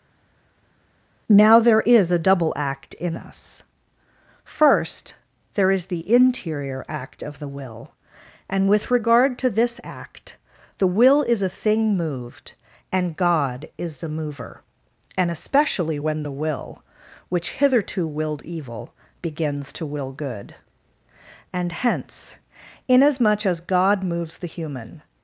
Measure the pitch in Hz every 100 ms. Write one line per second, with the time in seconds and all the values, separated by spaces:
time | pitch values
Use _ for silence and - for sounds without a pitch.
0 | _ _ _ _ _ _ _ _ _ _
1 | _ _ - 202 214 226 233 220 - 233
2 | 170 180 175 190 160 - 143 139 - -
3 | 170 160 - - - - _ _ _ _
4 | _ _ _ _ - - 302 180 160 -
5 | - - _ _ _ - 190 190 170 170
6 | - 240 254 247 170 147 139 131 - 127
7 | 131 - - 139 143 139 131 110 127 _
8 | _ - - _ - 196 196 208 - 247
9 | 214 233 262 247 254 196 240 - - 135
10 | 127 - - - _ _ _ _ 185 185
11 | 247 294 285 220 190 - 214 220 220 190
12 | 160 131 123 - - _ _ _ _ 190
13 | 180 156 175 165 135 123 - - 170 147
14 | 156 156 151 143 - - _ _ _ _
15 | _ - 175 170 - 277 302 - 160 147
16 | 151 156 147 139 156 135 - - _ _
17 | - - _ 180 - - 277 247 - -
18 | 160 147 156 147 - 170 131 117 120 _
19 | _ _ 165 147 151 143 135 - 151 147
20 | 135 139 143 107 170 - _ _ _ _
21 | _ _ - - _ 180 175 156 247 160
22 | - - - - _ _ - - - 254
23 | 285 254 220 208 196 165 - 180 190 202
24 | 185 170 160 - 170 - 160 131 113 151
25 | _ _